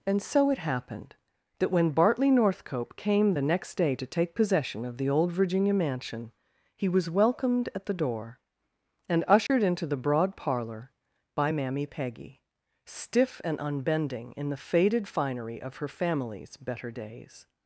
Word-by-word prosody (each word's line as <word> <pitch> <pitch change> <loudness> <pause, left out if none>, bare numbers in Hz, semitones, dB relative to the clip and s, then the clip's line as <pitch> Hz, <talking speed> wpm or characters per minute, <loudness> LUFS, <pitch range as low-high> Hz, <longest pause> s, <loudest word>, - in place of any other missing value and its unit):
And 200 +1 +1
so 280 +6 +3
it 275 - +2
happened 130 - -6 0.4
that 185 - +1
when 170 -3 +3
Bartley 230 - +4
Northcope 195 - +1
came 205 -1 +3
the 145 - -1
next 165 +6 -1
day 155 -7 +2
to 130 - -7
take 170 +4 -2
possession 180 - +1
of 120 -1 -8
the 135 0 -1
old 160 +5 +2
Virginia 195 +2 +2
mansion 125 - -3 0.4
he 195 - -2
was 180 -2 +1
welcomed 245 +5 +2
at 195 +1 -8
the 200 - 0
door, 120 - -4 0.7
and 170 -1 +2
ushered 220 +4 +5
into 175 -2 0
the 145 -2 -2
broad 150 +8 +1
parlor 120 -2 -4 0.4
by 145 +1 +1
Mammy 140 -2 -2
Peggy, 130 -4 -9 0.4
stiff 255 +2 0
and 160 -3 -3
unbending 140 -4 -3
in 145 0 -4
the 140 - -5
faded 200 - +2
finery 125 -7 -4
of 130 +1 -11
her 145 - -5
family's 140 - -4
better 125 -2 -8
days. 110 0 -13
155 Hz, 160 wpm, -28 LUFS, 130-195 Hz, 0.7 s, ushered